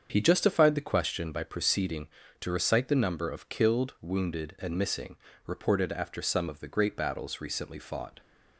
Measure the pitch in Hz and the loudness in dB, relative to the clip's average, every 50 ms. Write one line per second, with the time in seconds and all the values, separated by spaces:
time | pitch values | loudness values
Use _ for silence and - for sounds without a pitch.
0 | _ _ - 107 107 - 180 - - 190 - - 156 151 151 147 - - - 90 | _ _ 0 4 6 6 4 6 4 2 6 6 6 6 6 2 -2 0 0 0
1 | 85 - - - 85 80 73 82 82 _ - 87 - - - 104 92 80 82 78 | 0 0 -4 -4 -4 -4 -4 -6 -6 _ -6 -2 0 0 0 0 0 0 -2 -6
2 | 76 - _ - - - _ _ - 92 90 90 - - 110 120 135 - 143 139 | -8 -10 _ -20 -20 -20 _ _ -4 -2 -2 0 2 2 2 2 4 2 2 2
3 | 110 92 87 80 85 78 71 76 - _ - - 117 110 113 120 131 127 - _ | 4 2 0 -2 -4 -6 -6 -8 -10 _ 0 2 4 4 4 2 -2 -4 -6 _
4 | - 82 95 95 92 87 80 82 78 76 78 - 95 87 82 92 98 - - - | -6 -2 0 0 0 0 -2 -4 -6 -6 -8 -8 -6 -4 0 0 0 0 -2 -6
5 | - - - _ _ - - - _ - 90 - - - 101 95 95 82 82 78 | -8 -10 -12 _ _ -20 -20 -16 _ -8 -8 -4 0 0 2 2 0 -2 -2 -6
6 | 87 - - 90 - - - 95 85 85 78 - - 73 - 107 104 104 - - | -6 -6 -6 -6 -4 -2 0 0 -2 -2 -6 -10 -14 -4 0 0 0 0 0 -2
7 | 76 71 67 65 64 - - - 76 71 - - - - 78 76 - - 76 69 | -4 -4 -4 -6 -8 -10 -10 -10 -8 -8 -6 -8 -8 -8 -10 -14 -10 -8 -8 -8
8 | 62 52 - - _ _ _ _ _ _ _ | -8 -10 -14 -20 _ _ _ _ _ _ _